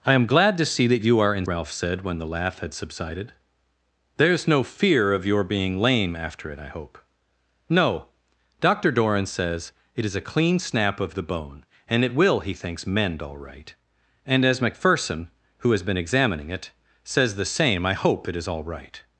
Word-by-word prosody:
"I 135 - +5
am 130 -2 +5
glad 195 - +5
to 160 - +2
see 145 -5 +2
that 120 -2 +2
you 115 0 +5
are 105 0 +3
in," 95 -2 -3
Ralph 85 -4 -4
said 90 +1 -4
when 90 -3 -5
the 80 - -7
laugh 85 +3 -4
had - - -8
subsided. - - -9 0.8
"There's 165 +4 +3
no 145 -4 +5
fear 125 - +2
of 100 -1 -1
your 100 0 +2
being 95 -1 -2
lame 105 -7 +2
after 80 -1 -9
it, 75 -1 -11
I 75 -3 -13
hope?" - - -14 0.7
"No, - - +2 0.6
Doctor - - +4
Doran 105 -4 +1
says 85 -2 -5 0.2
it 115 - -2
is 100 -1 -5
a - - -7
clean 170 +3 +2
snap 105 - -1
of 95 -4 -4
the 95 0 -6
bone, 75 -5 -9 0.2
and 115 +2 +2
it 125 - -6
will, 185 +7 +4
he 95 - -6
thinks, 85 -2 -9
mend 95 -5 -1
all 70 0 -11
right; 70 +1 -17 0.5
and 130 -1 +3
as 130 0 +2
Macpherson, 120 - 0 0.3
who 120 - +2
has 100 -5 +1
been 95 0 -2
examining 85 - 0
it, 90 +1 -9 0.3
says 125 -7 +1
the 100 - -2
same, 95 - +1
I 95 - +2
hope - - -1
it 90 - -5
is 85 0 -6
all 80 -4 -5
right. 85 0 -12
100 Hz, 200 wpm, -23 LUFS, 85-125 Hz, 0.8 s, I